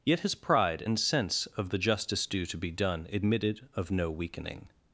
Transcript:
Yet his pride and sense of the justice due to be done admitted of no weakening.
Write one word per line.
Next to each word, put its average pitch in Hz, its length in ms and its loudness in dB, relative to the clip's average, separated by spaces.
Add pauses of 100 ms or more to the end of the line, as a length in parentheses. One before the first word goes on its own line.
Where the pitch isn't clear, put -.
Yet 165 180 4
his - 140 -2
pride 95 520 2
and 110 140 2
sense - 480 0 (100)
of 98 120 -2
the 98 100 0
justice 104 480 0
due 92 220 -2
to - 100 -8
be 85 140 -4
done 85 400 -2
admitted 107 640 0
of 90 160 -2
no 87 200 0
weakening. 80 580 -8 (240)